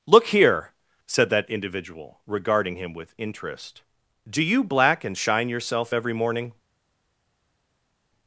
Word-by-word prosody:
"Look 225 +3 +8
here," 205 -1 +4 0.3
said - - +2
that 105 -1 0
individual, 95 -6 -9
regarding 105 -2 -1
him 90 -2 -11
with 80 +3 -15
interest, 110 -2 -11 0.5
"do 150 - -1
you 230 +12 +3
black 135 - +3
and 95 - -7
shine 110 +5 0
yourself 120 0 -4
every 120 0 -2
morning?" 115 +1 -3
115 Hz, 125 wpm, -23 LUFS, 100-120 Hz, 0.5 s, Look